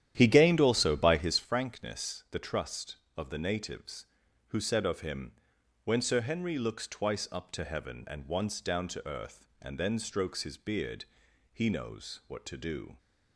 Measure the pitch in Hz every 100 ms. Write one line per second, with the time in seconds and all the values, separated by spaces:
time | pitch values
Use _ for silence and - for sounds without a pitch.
0 | _ - 120 143 170 165 139 117 80 76
1 | 85 82 85 - - 120 131 - 117 -
2 | - - _ - - 107 - - - -
3 | _ - 69 73 87 107 - 60 - -
4 | - _ _ _ _ 110 104 110 95 80
5 | 82 67 62 _ _ _ _ _ - 117
6 | - 127 113 170 175 151 113 110 - -
7 | 104 104 - 90 - - 73 78 64 60
8 | - 73 67 87 104 - - 87 90 -
9 | - 67 53 - _ _ - 69 92 113
10 | - 101 92 - 78 73 - 104 64 55
11 | - _ _ _ _ - 113 82 58 53
12 | - - _ - - 65 82 71 50 -
13 | _ _ _